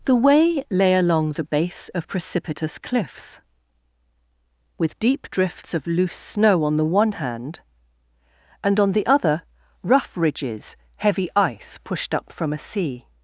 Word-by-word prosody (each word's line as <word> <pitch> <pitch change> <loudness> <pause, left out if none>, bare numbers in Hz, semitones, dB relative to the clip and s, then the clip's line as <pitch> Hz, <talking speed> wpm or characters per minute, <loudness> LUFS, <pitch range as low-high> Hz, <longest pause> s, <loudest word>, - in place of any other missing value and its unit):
The 260 - +5
way 285 +4 +5
lay 185 0 +4
along 165 -4 +2
the 160 - -3
base 155 +3 -2
of 175 -3 -5
precipitous 165 -4 -4
cliffs, 245 -5 -5 1.4
with 160 -2 -2
deep 260 +5 0
drifts 185 -2 -2
of 160 -4 -2
loose 175 +1 0
snow 205 -6 +3
on 150 0 +1
the 155 - +2
one 205 +6 +3
hand, 130 0 -6 1.0
and 200 +1 +3
on 200 -1 +3
the 210 - +1
other 170 - +3 0.4
rough 270 -2 +2
ridges 145 -9 -2 0.2
heavy 200 -3 +1
ice 180 - 0
pushed - - -3
up - - -3
from 150 -2 -3
a - - -4
sea. 145 - -4
180 Hz, 145 wpm, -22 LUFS, 155-210 Hz, 1.4 s, The